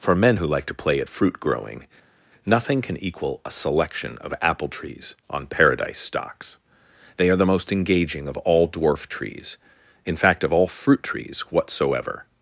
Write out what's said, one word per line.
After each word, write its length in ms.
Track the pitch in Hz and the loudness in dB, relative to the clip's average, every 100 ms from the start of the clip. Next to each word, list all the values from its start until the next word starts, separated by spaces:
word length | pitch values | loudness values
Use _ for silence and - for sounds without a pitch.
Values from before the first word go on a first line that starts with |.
For 140 | - | 4
men 220 | 90 117 104 | 6 6 4
who 100 | 78 | 0
like 180 | 73 - | -2 -4
to 160 | - | -4
play 140 | 78 71 | 0 0
at 100 | 64 | -2
fruit 320 | - 95 - | 0 0 2
growing, 480 | - 60 52 57 - _ _ _ _ _ | -2 -2 -4 -14 -18 _ _ _ _ _
nothing 380 | - 113 - 135 | 0 0 2 -2
can 200 | - 87 | -2 -6
equal 380 | 95 - 71 65 - | -6 -6 -6 -6 -4
a 40 | |
selection 680 | - 71 76 78 - 73 - | -2 0 0 0 -4 -10 -12
of 120 | - - | -10 -2
apple 240 | 85 78 73 | -2 -2 -6
trees 480 | - 73 - - - _ | -8 -12 -12 -14 -16 _
on 160 | 71 67 | -10 -8
Paradise 520 | - 76 64 50 - | 4 4 4 -6 -6
stocks. 600 | - - - - - - _ _ _ _ - - | -6 -8 -8 -14 -16 -16 _ _ _ _ -18 0
They 140 | 90 | 2
are 60 | 92 | 4
the 100 | 95 | 4
most 260 | 95 - | 2 0
engaging 540 | 98 90 90 82 78 71 | -2 2 2 2 -4 -8
of 100 | 69 | -4
all 320 | - 82 82 | 2 4 4
dwarf 380 | 80 80 71 - | 2 0 0 -6
trees, 500 | - 52 50 - - _ _ _ _ | -10 -10 -10 -12 -14 _ _ _ _
in 120 | - 85 | -8 2
fact 260 | 98 82 | 2 2
of 100 | 71 | 2
all 140 | 82 90 | 2 2
fruit 360 | - - 139 | 0 2 2
trees 440 | - - - - - | 0 -8 -8 -10 0
whatsoever. 800 | 82 - - 69 64 - - - _ | 0 0 -2 0 0 -4 -10 -16 _